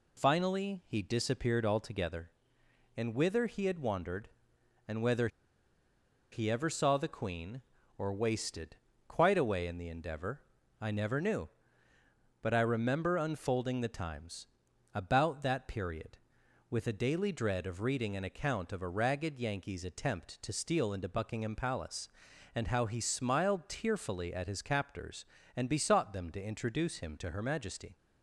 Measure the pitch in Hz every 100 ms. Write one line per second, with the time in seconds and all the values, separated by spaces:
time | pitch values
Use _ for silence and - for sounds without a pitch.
0 | _ - 135 165 185 190 196 190 _ 110
1 | 95 120 - 127 120 117 110 107 - 104
2 | 85 85 82 _ _ _ _ _ _ -
3 | 117 113 170 226 233 - 196 175 127 95
4 | 82 92 107 _ _ _ _ _ - 110
5 | 120 117 117 _ _ _ _ _ _ _
6 | _ _ _ - 107 117 160 - 147 139
7 | 156 - 107 85 85 127 - _ _ -
8 | 98 98 113 110 - - 78 - _ _
9 | - - 175 196 123 95 87 87 85 82
10 | 80 78 92 139 _ _ _ _ 110 104
11 | 107 139 196 165 80 _ _ _ _ _
12 | _ _ _ _ 110 117 117 113 117 147
13 | 165 175 156 151 - 127 123 127 117 -
14 | 85 76 82 - - _ _ _ _ 104
15 | 92 131 160 147 139 131 - 113 90 80
16 | - - _ _ _ _ _ 117 120 101
17 | 120 165 202 156 110 92 90 90 120 139
18 | 110 98 95 - 147 113 87 95 90 92
19 | 120 143 160 135 117 101 104 92 87 -
20 | 139 92 - - - - - 165 110 98
21 | 90 113 110 113 110 107 127 123 80 -
22 | - - - - - 123 101 123 113 117
23 | - - 123 139 190 196 - - 226 208
24 | - 90 87 85 92 98 - 143 - -
25 | - - - - - - 123 151 - 208
26 | 101 98 85 98 101 104 123 127 165 -
27 | 82 76 90 95 117 156 101 - - -
28 | _ _